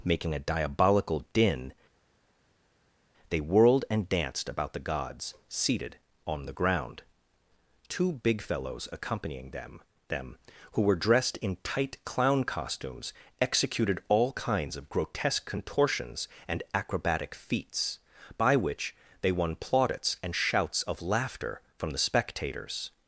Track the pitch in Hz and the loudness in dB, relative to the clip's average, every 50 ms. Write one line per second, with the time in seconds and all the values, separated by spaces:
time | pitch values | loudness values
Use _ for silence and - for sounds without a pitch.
0 | - 90 85 - - 82 78 71 69 - 80 82 78 73 71 - 92 98 101 101 | 2 0 0 0 0 -4 -4 -4 -4 -2 -2 0 -2 -2 2 4 6 6 6 4
1 | - - 82 73 - _ _ 110 107 90 76 64 65 65 - _ _ _ _ _ | 4 2 -2 -4 -4 _ _ 4 4 4 2 -2 -6 -10 -14 _ _ _ _ _
2 | _ _ _ _ _ _ _ _ _ _ _ _ _ _ _ _ _ _ _ _ | _ _ _ _ _ _ _ _ _ _ _ _ _ _ _ _ _ _ _ _
3 | _ _ _ _ _ _ 85 80 73 78 90 107 113 120 127 135 - - 110 110 | _ _ _ _ _ _ -2 -2 0 4 8 8 10 10 8 6 2 0 0 -2
4 | 95 - 95 87 78 65 - - - 69 67 - 73 71 - 73 67 - 78 76 | 0 0 0 0 0 -2 -4 -6 -8 -6 -4 -4 -6 -4 -6 -8 -4 -2 -2 -2
5 | 67 64 64 64 - - - - _ _ - - - - 127 98 - - - - | -4 -6 -8 -12 -12 -12 -14 -16 _ _ -6 -4 0 0 0 -2 -4 -8 -12 -16
6 | _ _ _ _ _ - 78 71 69 65 - - 90 92 92 80 65 57 57 - | _ _ _ _ _ -6 -6 -4 -6 -10 -4 0 2 2 2 2 -2 -6 -12 -16
7 | - _ _ _ _ _ _ _ _ _ _ _ _ _ _ _ _ - - - | -20 _ _ _ _ _ _ _ _ _ _ _ _ _ _ _ _ -10 -2 -2
8 | 180 185 160 120 - 117 113 107 - - 92 71 65 65 62 60 - - - - | 0 -2 -2 0 2 0 0 0 -2 -4 -4 -2 -2 -6 -6 -8 -8 -10 -10 -10
9 | - - 113 104 - 82 69 64 65 67 67 65 60 - - - - _ _ _ | -4 -4 -4 -4 -4 -6 -8 -8 -10 -10 -10 -10 -10 -10 -16 -18 -20 _ _ _
10 | _ _ - 69 67 64 64 - _ - - - - - - 110 104 101 98 85 | _ _ -6 -6 -6 -10 -14 -18 _ -20 -20 -20 -20 -4 0 2 4 4 4 4
11 | - 104 117 127 127 - - - - 98 92 - _ - - 139 139 135 - - | 4 4 4 4 4 0 -6 -2 -2 -2 -2 -2 _ -4 -2 -2 -2 -2 -4 -12
12 | _ - - - 123 135 139 135 127 - - - 65 62 - - - 67 62 60 | _ -6 -2 2 2 4 4 2 0 -2 -4 -6 -4 -6 -8 -6 -8 -10 -8 -10
13 | 58 - - - - - _ _ 127 - - - - 135 - - 113 101 95 82 | -12 -12 -14 -14 -20 -20 _ _ -2 0 2 0 0 0 0 0 0 0 0 -2
14 | _ _ 104 107 120 131 - - - - 110 90 76 67 - 71 71 - - 92 | _ _ 4 4 4 2 -2 -6 -2 -2 0 0 -2 -4 -6 -10 -12 -2 -2 -2
15 | 82 - - - - 143 - - - - - 104 - - - - 143 139 - - | -2 -2 -6 -2 -2 0 0 -2 -4 -4 -6 -6 -6 -2 2 2 2 2 2 -4
16 | - 60 58 - - - - - - - 82 85 - _ - 98 95 - - 85 | -6 -8 -8 -10 -10 -10 -12 -20 -6 -4 -4 -4 -4 _ -2 -2 -2 -2 -4 0
17 | - 90 82 80 76 - - - - - 135 113 - _ - - - - - - | 0 0 0 0 -2 -8 -10 -18 -4 -4 -4 -4 -4 _ -6 -6 -6 -6 -6 -12
18 | _ _ _ - - - - - 113 120 143 131 92 73 71 - - - - _ | _ _ _ -20 -20 -18 -4 2 4 4 4 4 2 0 -2 -4 -6 -10 -10 _
19 | - - - _ - 95 90 87 85 82 78 - - - - 131 131 - - - | -20 -20 -10 _ 0 2 4 4 2 0 0 -4 -2 2 4 4 4 4 0 -2
20 | - - - - - 87 85 - - - - 104 90 - - - - - - - | -4 -4 -4 -4 -6 -4 -2 0 0 2 2 2 2 2 -2 -4 -2 -2 -4 -2
21 | 85 87 104 117 131 127 - - - 58 50 - _ _ _ _ - 80 69 - | 0 0 0 0 0 -2 -6 -6 -6 -6 -6 -8 _ _ _ _ -4 -4 -2 -2
22 | - - - 101 - - - - - 69 - - 50 - - - - - _ _ | -2 2 2 0 0 0 -6 -6 -6 -4 -4 -6 -8 -8 -8 -10 -10 -10 _ _
23 | _ | _